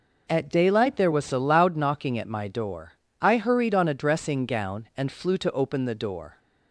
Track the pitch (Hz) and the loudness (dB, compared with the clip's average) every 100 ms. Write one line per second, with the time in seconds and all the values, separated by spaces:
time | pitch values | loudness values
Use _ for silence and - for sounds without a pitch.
0 | _ _ - 165 147 170 185 208 262 - | _ _ -2 -2 0 2 4 4 2 2
1 | 185 147 - 131 135 160 180 156 143 147 | 2 2 0 -2 4 4 4 2 -2 -2
2 | 139 120 104 110 104 120 107 85 82 _ | -2 -4 -4 -6 -4 -4 -6 -6 -12 _
3 | _ _ 180 233 214 247 233 196 165 135 | _ _ 2 2 2 2 2 2 2 0
4 | 147 160 - 139 123 120 98 101 110 - | 0 0 -2 -2 -2 -2 -4 -6 -10 -6
5 | 139 - 180 190 175 131 135 139 127 110 | -6 -4 -2 0 0 -2 -2 -2 -2 -2
6 | 110 87 76 _ _ _ _ | -6 -6 -10 _ _ _ _